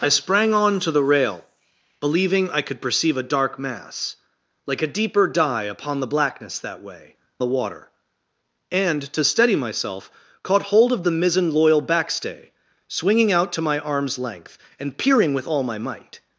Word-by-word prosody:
I 145 - +4
sprang 200 +9 +4
on 210 -2 +3
to 170 -3 -1
the 150 -2 +3
rail 135 -11 +2 0.6
believing 185 +5 +1
I 150 -3 0
could 135 -3 -9
perceive 155 +5 +1
a 130 - -1
dark 135 +1 -1
mass, 135 -2 -6 0.5
like - - -3
a 155 - +1
deeper 205 +3 +1
dye 145 -12 0
upon 140 +8 -6
the 130 - -3
blackness 145 0 -2
that - - -10
way, - - -17 0.3
the 125 - -1
water, 125 0 -4 0.8
and, 180 -5 +1
to 155 - 0
steady 230 - +5
myself, 105 -6 -4 0.3
caught 200 +2 +2
hold 220 +5 +5
of 195 -8 -2
the 175 - +3
mizzen 175 +1 +1
loyal 155 0 +4
backstay, 165 +1 -2 0.4
swinging 210 +3 +2
out 175 +2 +2
to 165 - -2
my 150 -2 0
arm's 140 -3 -3
length 115 -9 -9 0.2
and 140 -1 -8
peering 245 - +4
with 135 -2 -3
all 150 -4 0
my 115 -4 -5
might. - - -10
150 Hz, 170 wpm, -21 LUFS, 135-185 Hz, 0.8 s, steady